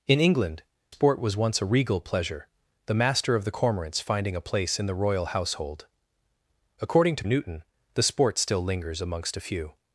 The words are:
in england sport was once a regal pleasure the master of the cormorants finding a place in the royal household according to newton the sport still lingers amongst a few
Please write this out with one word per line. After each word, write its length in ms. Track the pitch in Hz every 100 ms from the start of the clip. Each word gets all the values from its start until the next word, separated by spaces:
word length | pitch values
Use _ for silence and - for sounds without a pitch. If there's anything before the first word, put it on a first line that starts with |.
| -
in 120 | 139
england 440 | 170 147 90 80 _ _ _
sport 300 | - 143 135
was 180 | 113 98
once 240 | 113 110
a 40 |
regal 360 | 98 127 123 95
pleasure 460 | - 95 87 76 - _ _ _ -
the 60 |
master 420 | 110 123 139 -
of 100 | 117
the 60 | 104
cormorants 520 | - 123 101 80 -
finding 340 | - 104 98
a 60 | 90
place 380 | - 107 90 -
in 80 | 101
the 80 |
royal 320 | 92 101 95 87
household 600 | 98 87 - 73 76 - _ _ _ _ _ _ _ _ _
according 340 | - 165 170 151
to 80 |
newton 380 | 98 135 92 80 - _ _
the 80 | -
sport 360 | 117 - 127 -
still 240 | - 98
lingers 380 | 90 92 82 82
amongst 340 | 87 85 -
a 60 | -
few 320 | - 92 78 _ _